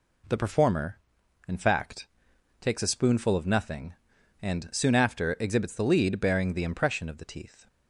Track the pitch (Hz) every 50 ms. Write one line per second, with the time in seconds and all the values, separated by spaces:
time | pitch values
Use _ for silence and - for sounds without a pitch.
0 | _ _ _ _ - - 120 110 117 104 - - 151 135 90 78 73 90 - _
1 | _ _ _ _ _ _ _ _ _ - 92 87 - 110 101 71 - _ - -
2 | - _ _ _ _ _ _ _ _ _ _ _ - 127 113 - - 117 - _
3 | 127 123 120 113 - 117 98 87 78 90 107 110 - - 80 69 65 87 - _
4 | _ _ _ _ _ _ _ _ - 98 90 87 82 - - - - 135 123 123
5 | 127 117 - - 87 82 85 - 117 98 101 120 107 - - - 107 127 180 175
6 | 101 92 98 101 - 95 92 95 92 92 85 87 85 82 87 - - 143 - -
7 | 85 80 73 - - - - 76 - - - - - _ _ _ _